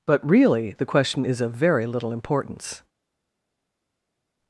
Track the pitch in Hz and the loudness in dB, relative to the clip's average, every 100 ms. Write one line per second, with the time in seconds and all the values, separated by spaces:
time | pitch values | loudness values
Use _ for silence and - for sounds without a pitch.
0 | - 147 147 220 277 117 110 - 135 147 | 2 0 4 4 6 2 -2 -6 0 0
1 | 131 143 127 123 117 117 170 139 117 120 | 0 -2 -2 -2 -4 0 0 0 -2 -4
2 | 117 117 - 139 - - - - _ _ | -6 -8 -4 -4 -4 -14 -14 -16 _ _
3 | _ _ _ _ _ _ _ _ _ _ | _ _ _ _ _ _ _ _ _ _
4 | _ _ _ _ | _ _ _ _